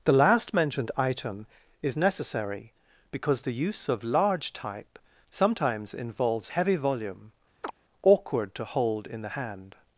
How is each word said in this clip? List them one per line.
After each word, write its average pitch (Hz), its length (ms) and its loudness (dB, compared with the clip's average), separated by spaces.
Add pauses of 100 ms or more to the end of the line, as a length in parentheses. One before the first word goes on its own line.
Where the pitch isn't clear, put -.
The 151 100 6
last 165 380 6
mentioned 147 460 0
item 127 480 -2 (380)
is 135 120 -2
necessary 113 760 -2 (380)
because 139 320 0
the 131 100 -2
use 160 340 -4
of 117 160 -2
large 165 480 0
type - 460 -12 (320)
sometimes 131 640 0
involves 113 560 -2
heavy 180 260 2
volume, 110 560 -4 (720)
awkward 135 500 4
to 117 120 -6
hold 113 420 -2
in 110 160 -8
the 107 120 -8
hand. 98 420 -8 (200)